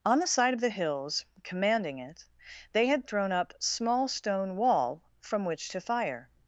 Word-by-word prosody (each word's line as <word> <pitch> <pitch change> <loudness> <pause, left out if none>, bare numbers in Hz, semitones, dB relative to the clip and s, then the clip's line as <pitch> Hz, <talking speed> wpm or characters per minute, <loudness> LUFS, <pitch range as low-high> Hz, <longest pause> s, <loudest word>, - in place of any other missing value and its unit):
On 230 +5 +5
the 345 - +2
side 255 -7 +4
of 235 - -6
the 245 -1 +2
hills 150 -7 -2 0.2
commanding 185 -6 0
it 130 +6 -14 0.5
they 225 +3 +4
had 280 -1 +2
thrown 200 -5 -1
up 180 -1 -1
small 240 +3 +1
stone 195 -6 -2
wall 190 - +2 0.2
from 210 -3 -3
which 160 -3 -4
to 185 - -6
fire. 190 - -3
200 Hz, 175 wpm, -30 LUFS, 170-240 Hz, 0.5 s, On